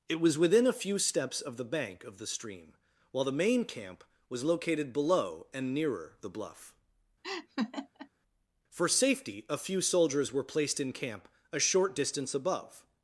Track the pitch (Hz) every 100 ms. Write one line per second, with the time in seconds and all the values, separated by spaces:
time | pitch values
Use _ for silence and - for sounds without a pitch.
0 | - 165 165 147 170 214 254 - 185 202
1 | - 160 131 - 147 120 117 156 113 87
2 | 120 98 107 - 113 92 80 _ _ _
3 | _ 131 135 139 196 247 - - 98 90
4 | - _ _ 123 143 170 170 156 143 117
5 | 147 180 98 80 - 135 131 139 156 98
6 | 78 - 101 98 90 - - _ _ _
7 | _ _ 370 370 - - 226 294 285 _
8 | 285 _ _ _ _ _ _ - 170 -
9 | 269 254 - 101 - 147 - 190 - 180
10 | 160 139 120 131 127 156 147 - 131 -
11 | 135 104 - _ _ 151 - 190 190 147
12 | 139 143 131 139 156 139 - - _ _